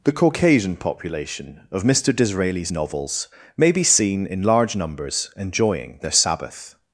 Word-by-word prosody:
The 145 - +3
"Caucasian 150 - +2
population" 75 -3 -8
of 95 +2 -5
Mister 135 +1 +4
Disraeli's 95 -8 -1
novels 75 -4 -5 0.3
may 160 +3 +5
be 180 0 -1
seen 100 - +4
in 95 +1 -7
large 110 +1 +2
numbers 80 -7 -5
enjoying 100 +1 -3
their - - -7
sabbath. - - +1
100 Hz, 140 wpm, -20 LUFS, 90-135 Hz, 0.3 s, may